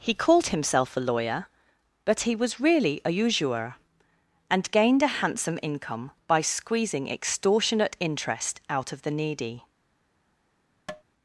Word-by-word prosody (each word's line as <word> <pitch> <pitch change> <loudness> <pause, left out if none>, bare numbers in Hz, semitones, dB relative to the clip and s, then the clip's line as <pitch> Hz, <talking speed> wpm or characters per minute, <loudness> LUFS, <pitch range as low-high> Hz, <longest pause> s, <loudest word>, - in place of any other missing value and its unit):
He 230 - +1
called 330 +8 +5
himself 140 -7 0
a - - +2
lawyer, 120 -2 -2 0.6
but 215 +2 +2
he 235 0 0
was 235 0 -2
really 295 - +3
a - - -1
usurer, 150 - 0 0.7
and 185 0 +1
gained 235 +6 +5
a 290 -4 +2
handsome 165 -2 -1
income 140 -4 -7 0.2
by 165 -1 +5
squeezing 215 - -1
extortionate 210 +1 +1
interest 150 -9 -3
out 135 -2 -3
of 145 -2 -11
the 150 - -4
needy. 150 -6 -5
165 Hz, 130 wpm, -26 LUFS, 135-225 Hz, 0.7 s, called